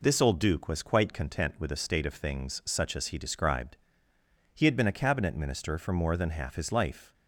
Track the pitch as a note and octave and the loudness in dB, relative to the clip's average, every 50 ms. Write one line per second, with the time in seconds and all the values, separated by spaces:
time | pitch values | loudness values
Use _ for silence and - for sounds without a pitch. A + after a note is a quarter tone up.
0 | - C#3+ C#3 - C3+ A#2+ G2 D2+ A2 G#2 E2+ - - - D#2+ - - - - A2 | 4 4 4 6 6 6 6 6 4 4 4 2 0 -4 -6 -6 -2 2 2 2
1 | A2 F2+ - - D2+ C#2+ - - E2+ C#2+ - - D#2+ D2+ E2+ E2 - - F2+ D#2+ | 2 2 -2 -6 -6 -4 -2 -2 -2 -2 -2 -4 -4 -4 -4 -6 -2 0 0 0
2 | C#2+ D2 - - - D2 C#2 C2+ C2 C2 - - _ - - - E2 - - D2 | 0 -2 -4 -4 -6 -4 -4 -4 -6 -6 -8 -8 _ -4 -2 -2 -2 -2 -2 -6
3 | - - - - - - - - E2+ D#2 C#2 B1+ B1 - - _ _ _ _ _ | -6 -6 -6 -8 -6 -8 -4 0 0 0 2 0 -4 -10 -14 _ _ _ _ _
4 | _ _ _ _ _ _ _ _ _ _ _ - D#3 D#3 B2+ A#2+ A#2 G2+ G2 - | _ _ _ _ _ _ _ _ _ _ _ 4 4 4 4 4 2 2 2 2
5 | C#3 C3+ C#3+ C3 G2+ E2+ - D2+ D#2 C#2 C#2 - - - D#2 D#2+ - - F2+ F2 | 0 0 2 2 0 -2 0 -2 -4 -4 -4 -6 -4 -4 -6 -4 -2 -2 0 0
6 | E2 E2 E2+ F2 F2 E2+ D#2+ D2+ C2+ C2 - E2+ D#2 - A2 A#2 G2+ C#2+ C#2 - | 2 2 0 0 0 -2 -2 -4 -6 -6 -6 -6 -6 -2 0 0 0 0 -4 -10
7 | - - _ _ _ | -18 -20 _ _ _